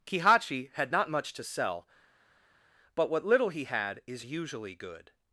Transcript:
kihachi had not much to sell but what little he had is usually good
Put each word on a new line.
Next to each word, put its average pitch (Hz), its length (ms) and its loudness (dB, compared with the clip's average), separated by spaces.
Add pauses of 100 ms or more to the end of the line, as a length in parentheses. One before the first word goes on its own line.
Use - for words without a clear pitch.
kihachi 170 680 4
had 139 180 -2
not 175 200 0
much 151 240 -2
to 117 100 -10
sell 92 440 -4 (1080)
but 151 160 2
what 156 140 0
little 233 240 6
he 151 160 -6
had 104 420 -2
is 120 200 -10
usually 135 500 -8
good 85 360 -14 (220)